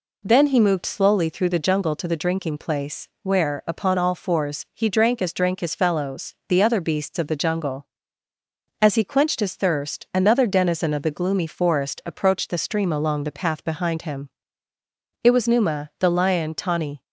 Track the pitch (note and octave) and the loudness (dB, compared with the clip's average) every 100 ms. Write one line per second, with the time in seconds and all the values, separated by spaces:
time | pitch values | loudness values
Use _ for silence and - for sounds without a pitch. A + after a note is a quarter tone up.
0 | _ _ F#3+ A#3+ D4 C4 G#3 F#3+ - - | _ _ 2 4 6 4 4 2 -4 2
1 | G3 G#3 D#3+ - F3+ F3 F#3 F#3+ F3+ D3+ | 2 4 0 0 0 0 0 0 0 -4
2 | E3 E3 F3+ F#3 E3 D3+ - D3 C#3+ - | -4 -2 -2 -2 -4 -6 -4 -4 -4 -10
3 | - _ F#3+ F#3+ D3+ C#3+ - - F#3+ F#3 | -16 _ -2 0 0 -2 -6 -4 -2 0
4 | F3+ F3+ - E3 D3 D3 - _ A3 A3 | 0 -2 -2 -2 -2 -6 -14 _ 0 2
5 | A3+ B3 E3+ - F3+ F#3 E3 - F3+ D#3+ | 2 0 -4 0 -2 0 -6 0 0 0
6 | C#3+ C3+ - _ _ F3+ G#3+ A3 D#3+ D3+ | -4 -8 -14 _ _ 2 4 2 0 -4
7 | - - D3+ D3 E3 D#3+ D3+ C3+ - _ | -4 -6 -4 -2 -2 -2 -4 -8 -12 _
8 | _ _ _ _ _ _ _ _ G#3+ A3+ | _ _ _ _ _ _ _ _ 2 2
9 | G#3 C4+ D4+ - G3+ - F#3 D3+ D3 - | 0 0 0 -2 -4 -2 0 0 -4 -10
10 | - F#3+ F#3 A#3+ A#3+ F#3 F3+ E3 D#3 D3 | -4 2 4 4 2 2 2 0 0 0
11 | D3+ D3 F3+ G3 D#3+ - F3 D3+ C#3 - | -2 -2 -2 0 -2 -2 0 0 -2 -8
12 | - - G3 F#3+ - F3 - G#3 F#3+ D3+ | -12 0 0 0 -4 -6 -2 -2 0 0
13 | D#3 D3 D3 - F3 D#3 - D#3+ F3 D#3+ | 0 -2 -4 -4 -4 -2 -6 -4 -4 -4
14 | D#3+ C#3 C#3 _ _ _ _ _ _ _ | -6 -8 -10 _ _ _ _ _ _ _
15 | _ _ A#3+ B3 A3+ A#3+ F#3+ D3+ D3+ _ | _ _ 2 4 2 0 0 -2 -8 _
16 | F3+ F3 F#3 F3+ D#3 D#3+ F#3 E3+ D3+ C#3+ | 0 2 2 0 -2 -6 -4 -2 -4 -8
17 | _ | _